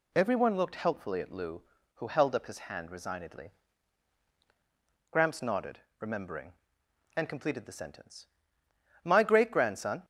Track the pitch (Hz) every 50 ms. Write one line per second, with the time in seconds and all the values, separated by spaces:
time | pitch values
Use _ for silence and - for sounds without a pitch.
0 | _ _ _ 165 190 214 254 226 240 226 202 185 180 170 - - - 175 151 -
1 | - 107 95 90 78 - 80 95 90 82 82 87 _ _ _ _ _ _ _ _
2 | 120 110 - 160 143 139 127 113 - - 104 - - - 104 90 82 82 90 90
3 | - 95 92 90 87 78 - 69 73 87 _ _ _ _ _ _ _ _ _ _
4 | _ _ _ _ _ _ _ _ _ _ _ _ _ _ _ _ _ _ _ _
5 | _ _ - 160 160 160 147 - 131 120 104 92 - - - - _ _ _ _
6 | 113 110 110 104 95 87 82 73 69 87 - _ _ _ _ _ _ _ _ _
7 | _ _ _ 165 160 156 160 131 - 156 135 120 104 - - - 90 71 - -
8 | - _ - - - _ _ _ _ _ _ _ _ _ _ _ _ _ _ _
9 | _ 170 180 208 220 - 214 220 220 220 - 160 127 107 98 - - 104 107 175
10 | -